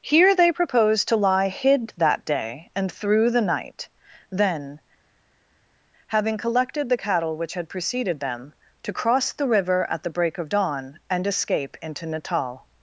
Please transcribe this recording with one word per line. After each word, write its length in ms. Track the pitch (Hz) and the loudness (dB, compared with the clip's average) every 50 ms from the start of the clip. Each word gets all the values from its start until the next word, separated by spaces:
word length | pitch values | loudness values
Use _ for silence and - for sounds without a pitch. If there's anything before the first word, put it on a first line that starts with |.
| - | -2
Here 320 | - 294 320 359 392 392 | 2 4 6 6 6 6
they 160 | 370 349 349 | 6 4 4
proposed 580 | 330 - 349 - - 247 214 214 220 214 - - | 4 0 -2 2 4 4 4 4 2 0 2 0
to 60 | 233 | 2
lie 340 | 214 202 190 185 190 196 196 | 2 4 4 4 2 2 0
hid 440 | 190 - - 269 277 269 226 - - | -2 0 4 4 4 4 2 -6 -2
that 280 | - 170 151 - - _ | 2 2 2 2 0 _
day 460 | - 147 131 113 113 120 147 175 _ _ | -4 -2 -2 -2 -6 -8 -12 -16 _ _
and 160 | 202 190 185 | -4 -4 -4
through 380 | - - - 202 208 220 220 240 | -4 -4 -2 0 2 4 2 2
the 120 | 226 240 | 2 2
night; 460 | 220 185 156 131 - 60 _ - - - _ _ _ - - - _ _ | 0 0 -2 -2 -4 -10 _ -14 -16 -16 _ _ _ -20 -20 -20 _ _
then, 500 | 190 185 208 190 170 147 143 139 143 156 _ _ _ _ _ _ _ _ _ _ _ _ _ _ _ _ _ _ _ _ _ _ _ _ _ _ | -2 0 0 0 0 -2 -6 -8 -12 -16 _ _ _ _ _ _ _ _ _ _ _ _ _ _ _ _ _ _ _ _ _ _ _ _ _ _
having 280 | 220 214 208 220 220 | 0 0 2 0 -4
collected 540 | 208 - 233 233 247 254 247 - 302 285 233 | -2 -4 0 2 2 0 2 -2 -4 0 0
the 100 | 247 233 | -2 -2
cattle 380 | - 208 190 170 165 160 160 156 | 0 0 0 0 0 0 -2 -4
which 160 | 165 156 - | -6 -6 -4
had 160 | 180 170 _ | -8 -6 _
preceded 500 | - 180 170 - - 254 247 196 165 139 | -6 -6 -6 -4 -4 -2 -2 -2 -2 -2
them, 320 | 143 135 120 120 123 147 _ _ _ _ _ _ | -4 -4 -4 -6 -8 -16 _ _ _ _ _ _
to 100 | - - | -10 -8
cross 400 | 185 - - 226 247 269 254 - | -6 -2 0 2 2 2 0 -4
the 160 | - - 285 247 | -4 -4 0 2
river 400 | 233 202 180 180 185 180 180 - | 2 2 2 2 0 0 0 -2
at 140 | - 160 | -4 -4
the 100 | - 170 | -4 -6
break 240 | 156 180 170 165 - | -2 0 -2 0 -2
of 140 | - 160 143 | -4 -6 -2
dawn 500 | 202 202 196 165 143 135 131 131 143 - _ _ | 0 0 0 0 -2 -4 -8 -10 -16 -20 _ _
and 160 | 185 180 180 | -4 -2 0
escape 520 | 202 196 - - - 196 160 139 135 - - | -2 -2 -4 -2 -2 -2 -2 -2 -6 -10 -12
into 240 | - 160 151 - 170 | -10 -10 -8 -8 -6
Natal. 600 | 160 156 160 - - 180 160 135 127 123 131 - _ _ _ | -6 -6 -6 -4 -2 -2 -2 -2 -4 -8 -12 -18 _ _ _